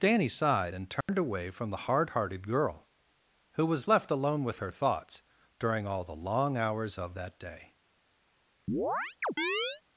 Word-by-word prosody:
Danny 200 +1 +6
sighed 95 - +2
and 95 0 -8
turned 195 +8 -1
away 95 - -1
from 105 +4 -6
the 95 - -6
hard 145 +6 +4
hearted 95 +1 -2
girl, 135 +7 0 0.7
who 155 +1 +3
was 165 +3 0
left 210 -7 +6
alone 145 0 +1
with 115 -2 -3
her 100 -2 -4
thoughts - - 0 0.4
during 110 -3 0
all 95 -2 -2
the 80 - -11
long 125 - +1
hours 110 -2 0
of 90 0 -7
that 90 -1 -10
day. - - -14
110 Hz, 150 wpm, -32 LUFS, 95-150 Hz, 0.7 s, Danny